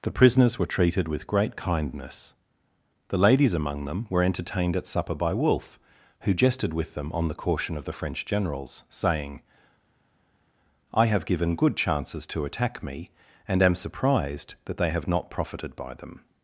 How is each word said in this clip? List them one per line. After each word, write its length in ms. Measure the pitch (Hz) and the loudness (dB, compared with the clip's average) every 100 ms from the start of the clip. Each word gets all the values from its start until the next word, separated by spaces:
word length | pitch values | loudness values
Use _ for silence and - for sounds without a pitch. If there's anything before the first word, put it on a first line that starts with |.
The 80 | - | -4
prisoners 460 | - 127 131 123 - | 6 8 8 4 4
were 160 | 85 | -2
treated 340 | - 87 95 82 | 2 2 2 -2
with 200 | 76 - | -4 0
great 280 | 101 113 | 0 0
kindness. 760 | - 95 82 73 69 67 - - _ _ _ _ _ _ _ _ | -2 -2 0 -2 -6 -10 -12 -14 _ _ _ _ _ _ _ _
The 100 | 92 | 4
ladies 340 | 101 135 139 | 6 6 4
among 320 | 85 73 71 | 2 -2 -4
them 240 | 71 82 120 | -4 -6 0
were 140 | 90 | 2
entertained 540 | 90 92 90 92 90 87 | 2 0 -4 -2 0 0
at 100 | - | -2
supper 260 | 90 80 | -4 -2
by 200 | 78 82 | -2 -2
Wolfe, 440 | 98 156 82 - - _ _ _ _ | 0 0 0 -4 -20 _ _ _ _
who 120 | - | -2
jested 400 | 90 127 - 92 | 2 2 2 -2
with 220 | 80 78 | -2 -4
them 160 | - 73 | -6 -4
on 160 | 76 82 | -2 -2
the 140 | 76 | -2
caution 360 | - 78 - 78 | -2 -2 -2 -6
of 60 | |
the 160 | 71 - | -6 -8
French 260 | 76 69 | -6 -8
generals, 600 | - 104 92 69 67 - _ | -4 -2 -2 -4 -8 -12 _
saying: 540 | - 95 78 71 69 _ _ _ _ _ _ _ _ _ _ _ _ _ _ _ | -2 0 0 -4 -12 _ _ _ _ _ _ _ _ _ _ _ _ _ _ _
"I 100 | - | 2
have 220 | 113 104 - | 2 2 0
given 280 | 85 85 | 0 0
good 220 | 82 156 - | 2 0 2
chances 500 | - 76 71 78 - | -2 -2 -4 -10 -6
to 180 | 82 71 | -6 -6
attack 360 | - 120 - | -4 -6 -6
me, 280 | 71 71 - _ _ _ - | -10 -10 -12 _ _ _ -2
and 160 | 92 | 4
am 120 | 92 | 4
surprised 800 | 87 80 - 135 131 71 71 - - | 4 -4 -2 0 2 0 -6 -10 -10
that 140 | - - | -10 -2
they 100 | 85 | 0
have 180 | 82 78 | 0 0
not 240 | 87 - | -2 -2
profited 460 | - 80 - 73 65 | -6 -6 -6 -10 -10
by 160 | 65 | -12
them." 300 | 64 - - _ _ | -12 -16 -18 _ _